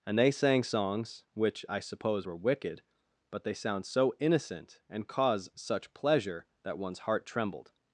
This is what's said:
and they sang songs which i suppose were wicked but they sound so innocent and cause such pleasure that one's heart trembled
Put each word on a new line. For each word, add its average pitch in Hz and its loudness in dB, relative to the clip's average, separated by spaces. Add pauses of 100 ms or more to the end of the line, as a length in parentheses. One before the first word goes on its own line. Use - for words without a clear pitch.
and 107 0
they 127 6
sang 135 4
songs 107 -2
which 107 0
i 101 -2
suppose 101 -4
were 87 -8
wicked 92 -2 (480)
but 104 -8
they 104 -4
sound 101 -4
so 127 2
innocent 143 0
and 107 -6
cause 113 0
such - -6
pleasure 101 0 (180)
that 90 -6
one's 90 -6
heart - -2
trembled 98 -4 (240)